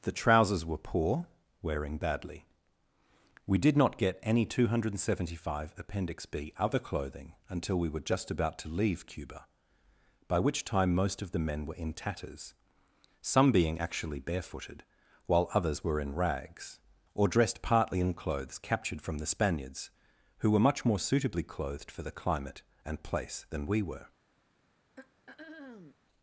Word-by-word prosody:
The - - -1
trousers 105 -6 +6
were 80 -2 -4
poor, 165 - 0 0.3
wearing 75 -1 -3
badly. - - -4 1.0
We 95 -1 +3
did 150 0 +6
not 140 -3 +5
get 95 -3 +1
any 110 0 +3
two 125 - +3
hundred 110 -3 0
seventy 85 -2 -2
five 75 +2 -5
APPENDIX 95 -5 -6
B 75 +1 -8
other - - +1
clothing 70 -1 -6
until 90 +1 -2
we 85 -1 +1
were 80 -2 -6
just - - -1
about - - -1
to - - -8
leave 90 0 0
Cuba, - - -13 0.8
by - - +2
which 145 +2 +1
time 95 -4 +3
most 95 +2 +1
of 100 -4 -8
the 80 - 0
men 75 -1 -4
were - - -7
in 80 -2 -6
tatters; - - -8 0.7
some 135 +1 +7
being 85 -6 +4
actually 80 -3 -4
barefooted, 85 +6 -7 0.4
while 85 0 +4
others 85 -8 +1
were 75 -2 0
in 70 -1 -5
rags, 85 -7 -3 0.3
or 105 0 +4
dressed 115 +4 +3
partly 110 -5 +3
in 90 -1 +1
clothes 70 -4 -4
captured - - -3
from 75 - -5
the 75 +1 +1
Spaniards, 75 -11 -1 0.5
who 110 - +3
were 105 0 +6
much 140 +6 +4
more 110 -5 +3
suitably 135 - +1
clothed 70 +1 -7
for - - -10
the - - -7
climate 70 -1 -4 0.2
and 75 -1 -7
place - - -4
than 75 -2 -5
we 105 +5 +1
were. 90 - -8
90 Hz, 160 wpm, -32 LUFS, 80-105 Hz, 1.0 s, some